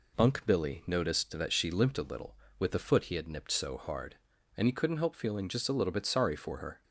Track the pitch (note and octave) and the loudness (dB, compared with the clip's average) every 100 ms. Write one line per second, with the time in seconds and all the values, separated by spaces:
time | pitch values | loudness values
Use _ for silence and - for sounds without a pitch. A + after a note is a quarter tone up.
0 | _ - A#2 C#3 - F2+ D2+ C2+ - F2 | _ 4 4 6 2 2 2 -4 -2 0
1 | E2 D#2+ - D#2+ D#2 - F2 F2 C3 - | 2 0 -2 -4 0 0 0 2 2 2
2 | D2+ C2+ - - - - F#2+ F#2+ - B2+ | -6 -8 -10 -14 -20 -2 0 0 2 2
3 | - E2+ D#2 D2+ - - C#2+ C2 - C#2+ | 2 -6 -4 -10 -4 -4 -2 -6 -6 -6
4 | C2 - _ _ _ - A2+ B2+ D#3+ D#3+ | -8 -14 _ _ _ 0 0 2 -2 0
5 | E3 - A2+ G#2 F#2+ A#2+ - C3+ F#2 G2+ | -2 -2 -4 -2 -4 -4 -2 0 0 0
6 | - C3 A2 D2+ - C#2 D2+ - _ | 0 2 2 0 -6 -8 -8 -12 _